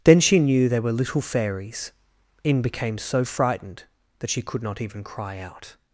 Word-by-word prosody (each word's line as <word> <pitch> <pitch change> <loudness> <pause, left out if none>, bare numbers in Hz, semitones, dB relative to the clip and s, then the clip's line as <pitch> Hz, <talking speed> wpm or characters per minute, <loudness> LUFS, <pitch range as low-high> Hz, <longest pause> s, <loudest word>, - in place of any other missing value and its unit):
Then 165 0 +11
she 185 +3 +7
knew 135 -4 +4
they 120 -1 +1
were 115 +1 -1
little 130 +5 -1
fairies, 105 -4 -4 0.5
in 140 -4 +3
became 115 -2 -3
so 125 +4 -1
frightened 120 -6 -2 0.4
that - - -6
she - - 0
could - - -6
not 105 -3 -6
even 105 -2 -8
cry 100 -3 -9
out. 90 -2 -15
120 Hz, 180 wpm, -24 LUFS, 105-130 Hz, 0.5 s, Then